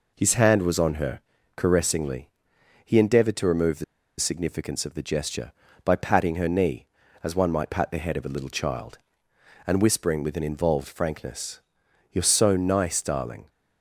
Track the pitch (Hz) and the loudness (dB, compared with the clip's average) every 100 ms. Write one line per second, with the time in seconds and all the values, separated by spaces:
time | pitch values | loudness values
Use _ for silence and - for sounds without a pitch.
0 | _ _ 101 - 110 107 87 82 82 73 | _ _ 0 4 6 6 2 2 0 0
1 | 69 - _ _ _ - 90 87 80 85 | -6 -6 _ _ _ -2 2 2 2 -4
2 | 73 64 - _ _ _ _ _ _ 113 | -4 -8 -12 _ _ _ _ _ _ 4
3 | 107 120 113 104 95 82 82 76 80 _ | 6 4 4 0 0 2 0 -2 -10 _
4 | _ - - 82 82 78 73 71 73 76 | _ -8 -6 -4 -4 -6 -8 -8 -8 -8
5 | 71 76 73 - 60 _ _ _ - 90 | -4 -4 -4 -8 -10 _ _ _ 0 0
6 | - 98 87 82 85 90 87 60 _ _ | 4 2 4 0 0 2 0 -2 _ _
7 | _ _ 85 90 90 80 - 92 - 82 | _ _ -4 0 0 0 -2 -4 -4 -4
8 | 82 71 67 69 69 - 78 62 - - | -4 -6 -6 -8 -8 -4 -4 -6 -12 -20
9 | _ _ _ _ _ - - 95 107 - | _ _ _ _ _ -14 -2 2 2 2
10 | 87 78 73 80 76 73 85 73 67 - | -2 -2 -4 -4 -6 0 0 0 -2 -4
11 | 82 78 65 - - - _ _ _ _ | -4 -4 -12 -12 -14 -14 _ _ _ _
12 | _ 95 - - 107 92 92 98 87 - | _ -2 0 4 4 4 2 0 0 -4
13 | - 71 58 52 50 _ _ _ | -4 -4 -6 -12 -20 _ _ _